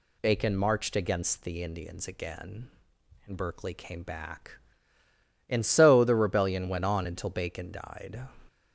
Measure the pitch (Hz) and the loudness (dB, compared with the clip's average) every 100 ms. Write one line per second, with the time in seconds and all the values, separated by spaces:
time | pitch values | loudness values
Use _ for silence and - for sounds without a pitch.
0 | _ _ 113 107 113 98 101 107 - 104 | _ _ 0 2 2 2 2 0 0 -2
1 | 92 87 87 - - 85 87 82 82 82 | 0 -2 -2 -4 -6 -6 -6 -8 -10 -10
2 | 85 - 85 76 90 101 123 _ _ _ | -12 -10 -10 -10 -12 -12 -14 _ _ _
3 | _ - - 92 90 - 92 90 - 87 | _ -20 -14 -6 -6 -4 -8 -8 -12 -10
4 | 85 82 80 82 - - _ _ _ _ | -8 -10 -10 -12 -16 -20 _ _ _ _
5 | _ _ _ _ - 120 110 - 156 127 | _ _ _ _ -4 -2 2 8 10 10
6 | 120 113 104 104 98 92 90 92 95 101 | 6 4 4 4 2 0 -2 -2 0 0
7 | 90 90 98 92 87 - 90 95 - - | -2 -6 -6 -4 -4 -6 -10 -10 -12 -12
8 | - 120 131 - - _ _ | -12 -10 -12 -16 -20 _ _